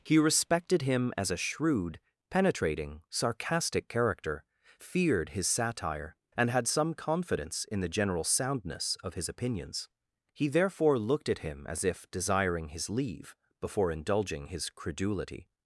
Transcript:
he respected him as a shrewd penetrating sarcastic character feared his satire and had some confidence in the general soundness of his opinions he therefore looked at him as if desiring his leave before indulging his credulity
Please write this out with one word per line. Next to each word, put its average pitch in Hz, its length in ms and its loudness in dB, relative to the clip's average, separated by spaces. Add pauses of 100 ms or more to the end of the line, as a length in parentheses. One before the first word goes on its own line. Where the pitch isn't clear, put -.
he 151 140 4
respected 165 640 4
him 127 360 2
as 98 120 -2
a - 80 0
shrewd 113 600 0 (300)
penetrating 80 800 0
sarcastic - 800 -2
character 92 560 -2 (360)
feared 139 500 2
his 87 180 -2
satire 80 680 -2 (200)
and 120 140 4
had 120 180 2
some 156 280 2
confidence - 760 -2
in 101 100 0
the 90 80 0
general 92 340 2
soundness 123 800 0
of 87 100 -6
his 82 160 -6
opinions 104 580 -6 (460)
he 147 140 -2
therefore 156 500 4
looked 120 320 0
at 101 100 0
him 71 300 -8
as - 140 -4
if 90 260 0
desiring 90 600 0
his 78 200 -8
leave 110 460 -6 (240)
before 92 320 0
indulging 80 560 -2
his 85 240 -6
credulity 92 760 -4 (160)